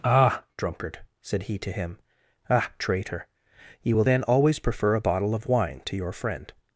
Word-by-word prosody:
"Ah! 130 -1 +5
drunkard!" - - -6 0.2
said 100 -2 -3
he 100 -1 -5
to 100 - -6
him, 85 -2 -6 0.5
"ah! - - +3
traitor! 95 +1 -3 0.6
you 115 -1 +2
will 110 0 +4
then 130 +1 +4
always 140 +5 +5
prefer 105 -3 +1
a 110 - +1
bottle 95 +3 +1
of 110 0 -4
wine 105 - +1
to 95 - -4
your 90 -1 -5
friend. - - -6
110 Hz, 180 wpm, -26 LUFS, 95-125 Hz, 0.6 s, Ah